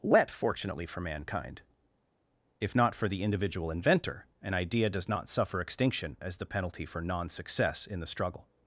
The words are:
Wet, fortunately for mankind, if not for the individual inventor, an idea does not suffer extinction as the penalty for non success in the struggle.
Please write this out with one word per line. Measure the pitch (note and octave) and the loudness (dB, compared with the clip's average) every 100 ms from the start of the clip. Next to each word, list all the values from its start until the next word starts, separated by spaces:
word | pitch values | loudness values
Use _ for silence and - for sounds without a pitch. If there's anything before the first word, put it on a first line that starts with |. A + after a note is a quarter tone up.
Wet, | - G3 D3 | 6 6 6
fortunately | - A#2 - G2+ D2+ E2+ | 0 -2 0 -4 -4 -6
for | - | -4
mankind, | E2+ D2+ D2 F#2+ C2+ - - _ _ _ _ _ _ _ _ _ | -4 -4 -4 -6 -6 -12 -18 _ _ _ _ _ _ _ _ _
if | G2+ B2 | 2 6
not | A#2+ | 4
for | - G#2 | 4 -2
the | F#2+ | 2
individual | G#2 G2+ G2 F#2 E2 | 2 2 0 -2 -4
inventor, | E2 C#3 F#3 - C#2 - _ | 2 4 4 2 -8 -14 _
an | G2 | -2
idea | F#2 F2 A#2 A2 | -2 2 2 2
does | F#2 F2 | 0 -2
not | G2 - | -4 0
suffer | - G2+ F#2 | 0 0 -2
extinction | F2 - B2+ - E2 C2 | -4 0 0 0 -6 -6
as | F2+ F2+ | -8 -8
the | F#2+ | -4
penalty | G2+ F2+ - D#2 | -4 -4 -6 -8
for | E2+ | -4
non | E2+ F2+ E2+ | -4 -2 -4
success | - - - G#2+ - - | -4 -2 2 2 0 -4
in | F#2+ | -6
the | D#2+ | -6
struggle. | - F2+ - - _ | -2 -4 -4 -18 _